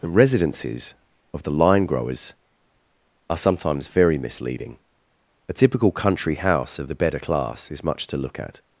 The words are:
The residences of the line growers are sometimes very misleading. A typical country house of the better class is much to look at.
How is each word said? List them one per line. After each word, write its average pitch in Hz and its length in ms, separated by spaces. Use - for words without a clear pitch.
The 85 80
residences 85 840
of 73 120
the 78 80
line 92 340
growers 64 480
are 85 80
sometimes 82 500
very 85 300
misleading. 60 640
A - 60
typical 120 380
country 87 440
house 82 440
of 69 80
the 73 80
better 71 240
class 64 500
is 76 140
much 80 240
to 71 100
look 67 220
at. - 220